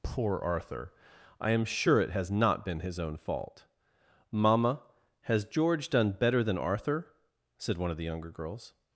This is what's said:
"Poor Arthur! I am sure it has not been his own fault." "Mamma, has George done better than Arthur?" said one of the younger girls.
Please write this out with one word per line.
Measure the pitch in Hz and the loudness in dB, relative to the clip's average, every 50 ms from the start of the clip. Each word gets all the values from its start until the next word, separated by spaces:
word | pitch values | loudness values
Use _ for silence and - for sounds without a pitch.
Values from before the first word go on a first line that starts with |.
| - | -6
"Poor | - - 135 117 104 95 - | -4 -4 -2 0 0 0 0
Arthur! | - 85 87 82 - - - 60 62 90 _ _ - - - - - - - _ | 0 0 -2 -2 -4 -6 -10 -10 -10 -12 _ _ -20 -20 -20 -20 -20 -20 -12 _
I | - 107 | 0 2
am | 113 113 113 | 2 2 2
sure | 107 - - - 175 147 113 | 0 -2 0 4 6 6 6
it | 92 - | 4 2
has | - 101 92 92 | 0 -4 -2 0
not | 101 104 117 107 92 - - | 2 2 4 4 2 2 -2
been | 95 87 78 | -6 -6 -4
his | 76 92 85 87 | -6 -6 -4 -4
own | 82 78 76 | -4 -6 -6
fault." | 78 _ - 80 65 50 - _ - - _ _ _ _ _ _ _ _ _ _ _ _ _ | -8 _ -4 -4 -4 -6 -10 _ -20 -20 _ _ _ _ _ _ _ _ _ _ _ _ _
"Mamma, | - 107 107 107 110 117 117 120 139 147 - _ _ _ _ _ _ _ | -2 2 4 4 4 4 4 2 0 -2 -10 _ _ _ _ _ _ _
has | _ - 117 107 104 | _ 0 0 0 0
George | - - 156 160 170 170 151 139 - | -2 0 0 2 2 0 -2 -2 0
done | - 123 110 104 | 2 2 2 2
better | 98 - 117 117 123 123 113 | 0 0 0 2 2 2 2
than | 110 95 | 2 0
Arthur?" | 85 67 85 98 104 - 147 143 160 175 - _ _ _ _ _ _ _ _ _ | 0 0 -2 -2 -2 -2 -4 -4 -4 -6 -10 _ _ _ _ _ _ _ _ _
said | _ - - 101 | _ -4 -4 -2
one | 85 90 87 | -2 -2 -2
of | 82 | -2
the | 78 82 | -4 -4
younger | 82 80 82 80 82 | -4 -6 -6 -8 -10
girls. | - - 80 80 98 123 - - _ _ _ _ _ | -10 -10 -8 -8 -8 -10 -14 -20 _ _ _ _ _